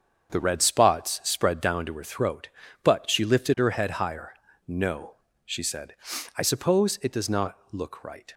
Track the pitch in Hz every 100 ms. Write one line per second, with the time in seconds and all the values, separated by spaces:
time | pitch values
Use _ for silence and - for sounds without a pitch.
0 | _ _ _ 87 90 85 - - 110 82
1 | - - - - 95 82 90 87 82 78
2 | 71 - 110 76 - - - - - 120
3 | - - 107 123 - 131 123 107 101 -
4 | 90 80 - - _ _ - 90 95 76
5 | 76 - _ _ - - 85 76 71 -
6 | - - - - - 135 175 185 208 -
7 | 131 117 101 101 98 - _ 95 87 -
8 | - 71 -